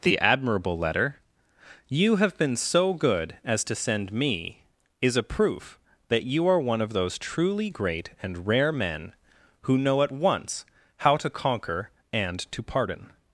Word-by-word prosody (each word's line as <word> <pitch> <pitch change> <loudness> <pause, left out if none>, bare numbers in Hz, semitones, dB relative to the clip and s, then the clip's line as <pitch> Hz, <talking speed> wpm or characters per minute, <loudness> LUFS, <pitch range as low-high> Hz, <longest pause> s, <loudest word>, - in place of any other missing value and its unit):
The 180 - +5
admirable 100 -9 +3
letter 80 -1 -1 0.7
you 205 +10 +5
have 210 -3 +2
been 145 -7 +1
so 175 +10 +3
good 150 - 0
as - - 0
to - - -3
send 105 -2 -2
me, 115 - -2 0.4
is 125 0 +3
a 120 - +3
proof - - -2 0.3
that 115 -2 +2
you 155 +8 +1
are 185 -1 +6
one 120 -8 0
of 110 0 -3
those 90 -2 -1
truly 200 +6 -1
great 95 - -4
and 90 -2 -8
rare 135 +8 +4
men 85 - -4 0.5
who 130 - +2
know 135 +1 +3
at 140 - -1
once 175 +8 -1 0.3
how - - +5
to - - -4
conquer - - -3 0.2
and 90 -5 -1
to - - -6
pardon. - - -3
125 Hz, 160 wpm, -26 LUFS, 95-160 Hz, 0.7 s, are